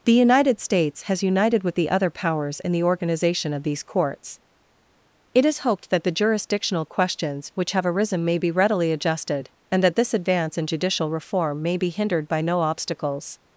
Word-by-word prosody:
The 235 +1 +6
United 255 0 +5
States 165 -7 0
has 190 -3 -1
united 200 +4 +3
with 180 -3 -3
the 170 -3 +1
other 190 +2 +2
powers 155 -3 -3
in 180 - -2
the 170 0 0
organization 170 -2 0
of 145 0 -6
these 145 -1 -3
courts. - - -3 1.0
It 255 +3 +6
is 300 -3 +1
hoped 215 -5 -1
that 180 -3 +1
the 175 -3 -1
jurisdictional 205 -5 0
questions 155 -5 -2
which 180 0 -2
have 185 -2 0
arisen 185 -1 0
may 170 0 +1
be 170 -1 -1
readily 185 -2 +2
adjusted, 150 -3 -2 0.2
and 185 0 +3
that 180 -3 +4
this 235 0 +2
advance 175 -5 0
in 160 -2 -3
judicial 165 0 -1
reform 160 -2 -3
may 175 +2 0
be 180 0 -1
hindered 175 -5 -2
by 160 -1 -1
no 175 +2 0
obstacles. 155 -3 -3
175 Hz, 185 wpm, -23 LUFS, 160-195 Hz, 1.0 s, The